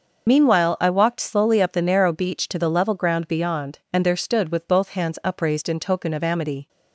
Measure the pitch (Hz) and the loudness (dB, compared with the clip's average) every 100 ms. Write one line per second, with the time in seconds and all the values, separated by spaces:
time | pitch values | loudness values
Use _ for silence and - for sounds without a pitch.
0 | _ _ 220 277 285 185 170 - 180 185 | _ _ 2 4 6 4 2 2 0 2
1 | 226 233 - 208 214 220 180 180 175 190 | 2 0 -4 0 2 2 2 0 0 2
2 | 185 160 180 - - 170 165 170 196 190 | 2 0 -4 -4 -6 -2 0 0 0 -2
3 | 175 165 165 160 170 160 143 - _ 185 | -2 -2 -2 -4 -2 -4 -6 -12 _ 0
4 | 180 175 - 233 165 165 - 185 196 190 | 0 -2 -2 -2 0 -4 2 0 0 -4
5 | 170 165 - - 156 151 - 160 - 185 | -4 -4 -6 -2 -2 -2 -4 -6 -2 -4
6 | 165 156 165 170 151 139 139 _ _ | -2 -4 -2 -2 -4 -6 -10 _ _